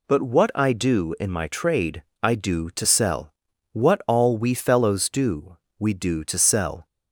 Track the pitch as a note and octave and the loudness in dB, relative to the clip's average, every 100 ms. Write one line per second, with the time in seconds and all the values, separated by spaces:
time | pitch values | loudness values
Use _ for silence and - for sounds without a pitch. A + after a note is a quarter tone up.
0 | - C#3 C3 C3 A3 - C3+ A2+ B2 A#2 | 0 0 2 2 2 0 0 0 2 0
1 | D#2+ - G2 F2 D#2+ - E3+ D3 E2 D#2 | 0 -4 -4 -4 -6 -4 -2 0 -2 -6
2 | _ _ A2 A#2 G2 E2+ E2 - G#2+ - | _ _ -2 -2 -2 -2 -4 -4 0 0
3 | G#2 C2+ D#2 _ _ _ _ A#2 C#3 G3+ | 0 -2 -8 _ _ _ _ 0 2 2
4 | - A#2 A#2+ A2 A#2+ B2 - B2 A2+ G2 | 2 2 4 2 -2 0 2 4 4 0
5 | - C3 C3 D2+ D#2 E2 _ _ G#2 F#2+ | -2 -2 -2 -2 -8 -20 _ _ -2 0
6 | F#2 D#2+ D2+ F2+ - A2+ E2 - - _ | -2 -2 -4 0 2 2 -2 -6 -18 _
7 | _ | _